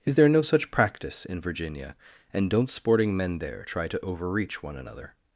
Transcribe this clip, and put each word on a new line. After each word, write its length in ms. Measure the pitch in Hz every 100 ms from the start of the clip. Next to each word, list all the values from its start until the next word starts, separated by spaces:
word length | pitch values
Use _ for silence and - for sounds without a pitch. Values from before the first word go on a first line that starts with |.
"Is 120 | -
there 160 | 139 147
no 120 | 156
such 300 | 151 156 -
practice 540 | - 107 - 73 -
in 160 | - 87
Virginia, 560 | 85 80 82 73 67 - - - _
and 160 | 98 95
don't 200 | 107 127
sporting 480 | - - 113 107 95
men 220 | 92 85
there 260 | 76 57
try 220 | - 90 82
to 120 | -
overreach 600 | 92 87 90 101 98 -
one 160 | 73 67
another? 380 | 62 53 - _ _